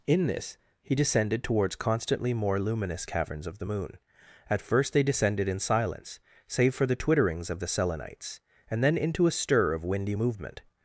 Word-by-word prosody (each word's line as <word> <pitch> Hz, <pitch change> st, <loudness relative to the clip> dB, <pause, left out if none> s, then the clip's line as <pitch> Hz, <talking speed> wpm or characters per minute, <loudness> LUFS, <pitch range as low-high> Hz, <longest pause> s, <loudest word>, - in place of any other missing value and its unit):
In 170 Hz, +5 st, +4 dB
this -, -, -4 dB, 0.2 s
he 135 Hz, -, -1 dB
descended 115 Hz, -6 st, +2 dB
towards 105 Hz, -5 st, +1 dB
constantly 115 Hz, +2 st, -1 dB
more 100 Hz, -4 st, 0 dB
luminous 100 Hz, -4 st, -3 dB
caverns 75 Hz, +1 st, -4 dB
of 85 Hz, +5 st, -9 dB
the 100 Hz, -, -8 dB
moon. 100 Hz, -1 st, -5 dB, 0.5 s
At -, -, 0 dB
first 130 Hz, +4 st, +1 dB
they 145 Hz, -1 st, +5 dB
descended 105 Hz, -7 st, +1 dB
in 95 Hz, 0 st, -2 dB
silence, 110 Hz, +1 st, -1 dB, 0.3 s
save 130 Hz, +1 st, +3 dB
for 135 Hz, -, +2 dB
the 125 Hz, -1 st, +1 dB
twitterings 90 Hz, -, +1 dB
of 90 Hz, 0 st, -5 dB
the 90 Hz, -, -5 dB
Selenites, 85 Hz, -5 st, -3 dB, 0.3 s
and 115 Hz, +3 st, -1 dB
then 150 Hz, +4 st, +5 dB
into 165 Hz, +3 st, +2 dB
a -, -, +2 dB
stir -, -, +3 dB
of 80 Hz, +1 st, -5 dB
windy 100 Hz, +3 st, -2 dB
movement. 110 Hz, -5 st, -4 dB
110 Hz, 185 wpm, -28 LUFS, 95-130 Hz, 0.5 s, they